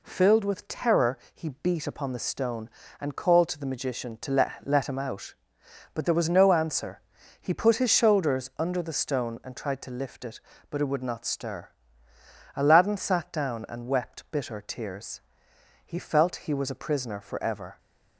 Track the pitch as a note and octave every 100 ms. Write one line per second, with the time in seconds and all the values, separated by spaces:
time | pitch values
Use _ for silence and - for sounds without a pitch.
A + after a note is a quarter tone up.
0 | - - F#3 A3 G3+ G3 _ - A#3+ F#3
1 | B2 C3+ - _ D#3+ C3 F3+ E3+ C#3+ -
2 | C#3 B2 - - B2+ A#2 A2+ - - -
3 | C#3+ - F3+ F3 E3 D3 C#3 B2+ C3 A#2+
4 | B2 A2+ - C3+ - - - C#3+ C3 C3+
5 | C3+ G2+ - _ _ _ - - - -
6 | D3 E3 D#3+ F3 G3 E3+ D#3+ - G2+ G2
7 | _ _ - _ - F3 A3+ A3 B3 -
8 | A3+ G3+ E3 C3 - - E3+ F3+ E3 D3+
9 | - C3+ A#2+ A2+ C3 B2+ D3 C3+ - B2
10 | C3+ - A#2+ - _ - _ C#3+ C#3+ C3+
11 | B2+ A#2 - - A#2 F#2+ - _ _ _
12 | _ _ - - - - C#3+ E3 F#3 G#3
13 | - F3+ - D#3 C#3 A#2 A2 A#2+ A#2+ C3
14 | - - - D3 - G#2+ - - G#2+ F#2+
15 | - - _ _ _ _ _ _ _ D3
16 | - D3+ F3 - - C#3+ C3+ B2+ - C#3+
17 | B2+ G#2 - B2+ A2 G#2 F#2 - _ _
18 | _